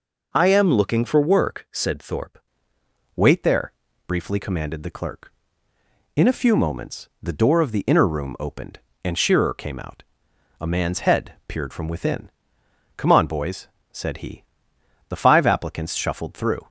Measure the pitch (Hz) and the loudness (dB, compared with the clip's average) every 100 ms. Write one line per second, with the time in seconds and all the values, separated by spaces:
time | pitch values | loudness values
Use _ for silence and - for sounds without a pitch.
0 | _ _ _ 143 185 196 196 113 - 113 | _ _ _ 2 4 6 6 4 2 0
1 | 117 151 147 190 107 - _ - - 73 | 2 2 4 2 0 -6 _ -6 -4 -6
2 | - 76 - _ _ _ _ _ _ _ | -6 -8 -8 _ _ _ _ _ _ _
3 | _ - 117 247 165 - - _ _ _ | _ 2 4 4 2 0 -2 _ _ _
4 | - 90 - 101 - 87 76 78 76 - | -6 -6 -2 -6 -2 -4 -4 -6 -8 -8
5 | 82 58 - _ _ _ _ _ _ _ | -8 -8 -20 _ _ _ _ _ _ _
6 | _ - 208 254 240 202 80 64 53 - | _ 2 2 4 2 4 2 -2 -10 -14
7 | - _ 87 78 113 165 143 104 - 165 | -18 _ -8 2 2 4 0 -2 2 4
8 | 101 76 69 62 73 - 50 - _ _ | 4 0 -6 -6 -8 -8 -14 -14 _ _
9 | 90 87 - 175 82 - - 67 50 - | -6 -4 0 2 2 -2 -10 -10 -12 -18
10 | _ _ _ _ _ _ 82 87 87 90 | _ _ _ _ _ _ -2 0 -2 -2
11 | - 110 - - - - 73 - 80 85 | 0 0 -2 -20 -10 -6 -6 -6 -8 -4
12 | - - - _ _ _ _ _ _ - | -4 -6 -10 _ _ _ _ _ _ -6
13 | 160 156 76 76 76 92 - _ _ - | 2 2 2 -4 -4 -8 -14 _ _ -8
14 | 82 71 67 - _ _ _ _ _ _ | -6 -6 -10 -12 _ _ _ _ _ _
15 | _ 85 127 160 135 85 80 - 78 - | _ 0 4 6 4 0 -2 -6 -8 -6
16 | - - 82 - 113 90 - | -6 -6 -10 -4 -4 -4 -6